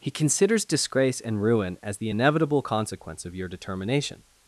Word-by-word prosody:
He - - -5
considers 195 +10 +3
disgrace 135 -6 +1
and 110 -3 -4
ruin 105 -6 +1
as 105 -1 -6
the 110 +2 -5
inevitable 145 +6 +3
consequence 105 -9 -5
of 90 +1 -12
your 90 -1 -7
determination. 100 +10 -4
115 Hz, 160 wpm, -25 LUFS, 100-145 Hz, -, considers